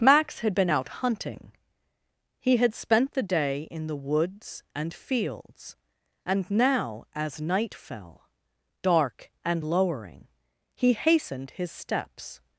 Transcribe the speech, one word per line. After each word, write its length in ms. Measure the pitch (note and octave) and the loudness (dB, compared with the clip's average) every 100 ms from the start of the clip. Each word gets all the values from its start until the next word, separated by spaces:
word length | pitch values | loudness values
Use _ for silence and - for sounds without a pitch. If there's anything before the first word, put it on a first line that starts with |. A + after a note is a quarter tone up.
Max 360 | A#3 D4 - - | 8 6 2 -4
had 160 | A3+ | 0
been 160 | F#3+ F3+ | 2 2
out 180 | D3 - | 2 -2
hunting. 640 | - B3 A3+ C#3 - - _ _ _ _ _ _ _ _ _ | -4 -2 -2 -6 -10 -16 _ _ _ _ _ _ _ _ _
He 160 | B3+ | 2
had 180 | B3 A#3+ | 4 4
spent 420 | - - A3+ C4+ | 0 2 2 4
the 100 | - | -2
day 440 | G3+ E3+ C#3+ C#3 D#3 | 0 0 0 -2 -6
in 160 | D#3+ D#3 | -6 -6
the 80 | |
woods 680 | D3 C3+ D3+ F3 G3+ - - _ | -6 0 2 0 -4 -16 -18 _
and 180 | C#3+ D#3+ | -6 -6
fields, 840 | - - B3+ E3+ G#2+ - - - - _ _ _ _ | -8 -4 -2 -2 -6 -14 -20 -20 -20 _ _ _ _
and 260 | - G3 F#3 | -2 -2 0
now 560 | G#3 B3+ B3+ B2+ G#2+ - | 2 2 2 -2 -8 -10
as 260 | - D3+ - | -6 -6 -4
night 320 | D#3 F#3+ A3+ | -2 0 -2
fell, 560 | - - A#2 F2 - _ _ _ _ _ _ | -8 -12 -10 -10 -18 _ _ _ _ _ _
dark 480 | F#3+ E3+ C3+ - - _ | 2 4 4 -2 -20 _
and 220 | E3+ E3+ | -4 -2
lowering, 640 | D#3 F3 F#3 C3 G2 C#2 - _ _ _ _ | 0 0 0 -2 -10 -16 -20 _ _ _ _
he 160 | _ B3 | _ 2
hastened 600 | A#3+ D#4+ E4 - C3 C3+ | 4 4 2 0 -8 -8
his 200 | - F3+ | -6 -8
steps. 720 | - - F#3+ - - - - _ | -8 -4 -4 -4 -14 -16 -16 _